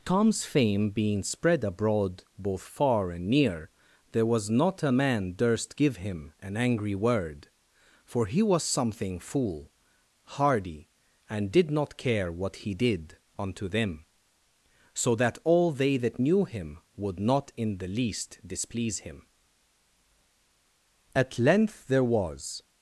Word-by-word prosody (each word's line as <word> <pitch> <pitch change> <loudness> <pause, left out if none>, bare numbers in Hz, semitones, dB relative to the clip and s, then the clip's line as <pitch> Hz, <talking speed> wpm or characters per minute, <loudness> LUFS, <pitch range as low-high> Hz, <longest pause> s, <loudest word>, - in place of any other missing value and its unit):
Tom's 205 +3 +3
fame 105 -7 +2
being 105 -1 0
spread 165 - +1
abroad 100 -1 -1
both 95 -1 -4
far 105 -11 +1
and 85 +1 -8
near, 115 - +2 0.4
there 115 -1 +3
was 115 -2 +1
not 170 +11 +2
a 145 - +3
man 125 -8 +2
durst 115 +3 0
give 145 -4 +2
him 85 -6 -9
an 100 +1 -8
angry 115 -4 0
word, 95 -9 -1 0.5
for 120 -1 -1
he 150 - +1
was 185 -8 +4
something 105 -6 -1
fool, 110 - -4 0.5
hardy, 105 - -1 0.4
and 105 -2 -4
did 180 - +5
not 150 -1 -2
care 105 -9 0
what 95 +3 -6
he 105 -3 -6
did 95 -6 -1 0.2
unto 100 0 -6
them, 90 -6 -2 0.9
so 120 - +2
that 120 -1 +1
all 170 +1 +5
they 135 -1 +1
that 125 0 -2
knew 180 +10 +4
him 85 - -9 0.2
would 100 -2 -6
not 135 +6 +1
in 110 -4 -3
the 95 0 -8
least 110 +1 -4
displease 115 -3 -4
him. - - -16 1.9
At 130 -2 +1
length 205 - +4
there 130 -1 +4
was 95 - -2
115 Hz, 140 wpm, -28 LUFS, 95-135 Hz, 1.9 s, did